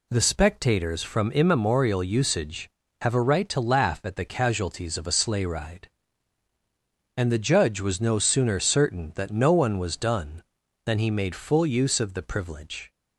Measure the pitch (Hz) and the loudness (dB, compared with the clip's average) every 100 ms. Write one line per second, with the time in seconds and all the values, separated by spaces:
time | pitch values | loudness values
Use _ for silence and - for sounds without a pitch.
0 | _ 120 - - 202 202 131 101 85 82 | _ 0 0 4 2 2 0 0 0 -4
1 | - 113 104 - 175 151 104 127 127 95 | -4 -2 0 2 4 4 2 2 2 0
2 | 92 117 139 87 78 85 - _ _ _ | 0 0 0 -2 -6 -10 -16 _ _ _
3 | 123 123 123 160 208 143 117 135 104 - | 0 0 2 0 0 -2 2 2 2 0
4 | 98 92 87 - 123 110 90 - 85 85 | -8 -8 -8 -2 0 0 -4 -6 -8 -6
5 | 85 - - 104 90 80 78 87 - _ | -2 -2 0 -2 -2 -4 -10 -16 -20 _
6 | _ _ _ _ _ _ _ _ _ _ | _ _ _ _ _ _ _ _ _ _
7 | _ - 123 117 104 185 156 95 98 90 | _ -2 2 2 2 4 4 0 -4 0
8 | 117 107 - 139 123 95 - 143 147 90 | 0 2 2 2 2 0 2 2 2 0
9 | 78 - 98 104 139 175 123 98 90 - | -8 -8 -4 2 4 4 2 0 -4 -2
10 | 113 113 76 80 _ _ _ _ - 107 | -2 -2 -4 -12 _ _ _ _ -2 0
11 | 113 104 95 - - 151 165 123 131 - | 0 0 -2 -6 0 2 2 0 0 0
12 | 107 92 - 104 85 76 78 - - _ | -2 -6 -6 -6 -6 -12 -12 -14 -16 _
13 | _ | _